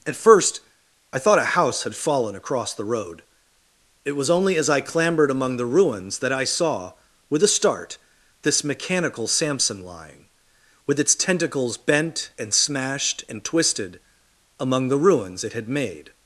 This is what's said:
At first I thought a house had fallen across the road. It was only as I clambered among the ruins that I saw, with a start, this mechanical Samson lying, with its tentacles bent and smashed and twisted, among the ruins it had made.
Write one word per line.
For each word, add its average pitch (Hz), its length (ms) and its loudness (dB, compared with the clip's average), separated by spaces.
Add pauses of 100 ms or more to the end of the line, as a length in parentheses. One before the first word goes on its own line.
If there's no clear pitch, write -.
At 139 100 -6
first - 460 6 (520)
I 131 60 -4
thought 208 200 4
a 110 160 0
house 151 280 2
had 107 120 -8
fallen 123 400 -2
across 113 380 -6
the 107 120 -8
road. 101 380 -6 (800)
It 143 120 -6
was 139 160 0
only 185 240 2
as 151 140 0
I 139 120 2
clambered 165 480 2
among 131 280 -2
the 123 80 -2
ruins 117 540 0
that 131 140 -2
I 131 100 -2
saw, 120 500 -2 (360)
with 151 140 2
a 208 40 8
start, 113 500 2 (440)
this - 220 0
mechanical 147 640 -4
Samson 120 580 -2
lying, 82 400 -18 (600)
with 143 120 0
its 147 140 2
tentacles 143 640 -2
bent 156 640 0
and 110 120 -8
smashed 135 760 -2
and 117 140 -12
twisted, 110 560 -2 (600)
among 131 300 0
the 139 80 2
ruins 127 460 2
it 110 100 -8
had 110 160 -8
made. 107 420 -6 (140)